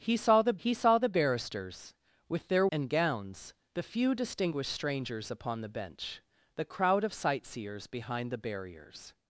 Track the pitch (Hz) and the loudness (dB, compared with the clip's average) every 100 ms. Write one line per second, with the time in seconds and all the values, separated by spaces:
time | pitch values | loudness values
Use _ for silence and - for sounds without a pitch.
0 | - 233 - 220 226 196 233 247 233 226 | 0 2 6 6 6 0 -2 4 6 6
1 | 240 180 143 120 - 104 92 - - _ | 4 4 4 2 -2 -6 -8 -12 -18 _
2 | _ _ _ 165 - 185 190 160 131 151 | _ _ _ -6 2 4 4 2 0 2
3 | 165 117 98 95 - _ _ - - 233 | 2 0 -6 -12 -16 _ _ -8 -4 0
4 | 254 240 247 - 180 147 131 - 147 139 | 2 2 -2 0 0 0 -4 -4 -2 -2
5 | 127 110 104 - 127 113 107 113 95 73 | -4 -6 -6 -6 -4 -4 -6 -6 -8 -8
6 | - - _ _ _ - 160 - 185 196 | -12 -12 _ _ _ -8 -8 0 4 4
7 | 208 - 156 139 - 123 104 104 - 123 | 2 -2 0 0 -4 -8 -8 -8 -8 -10
8 | 110 120 120 120 113 98 92 82 73 - | -4 -4 -4 -4 -4 -6 -8 -14 -18 -18
9 | - _ | -20 _